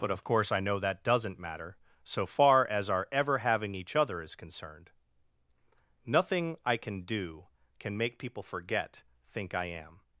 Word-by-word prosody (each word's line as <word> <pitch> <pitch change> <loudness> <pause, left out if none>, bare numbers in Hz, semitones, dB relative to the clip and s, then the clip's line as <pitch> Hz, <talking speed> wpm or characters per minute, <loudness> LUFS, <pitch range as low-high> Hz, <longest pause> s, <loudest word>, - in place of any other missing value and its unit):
But - - -1
of - - -3
course - - +2
I - - +3
know 100 +1 0
that 95 -1 -2
doesn't 115 -5 +2
matter 85 -3 -10 0.3
so - - -3
far 135 -2 +7
as 105 -1 -1
our 95 0 +1
ever 140 0 +3
having 110 -4 +1
each 95 +7 -9
other 150 - +2
is 80 - -13
concerned - - -14 1.2
Nothing 170 +4 +2
I 120 -1 +4
can 100 -5 -8
do 90 -5 -6 0.3
can 105 -1 -6
make 115 +1 -1
people 120 -5 -9
forget 90 -7 -5 0.2
think 95 - -9
I 90 0 -1
am. 85 +1 -11
100 Hz, 170 wpm, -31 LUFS, 90-120 Hz, 1.2 s, far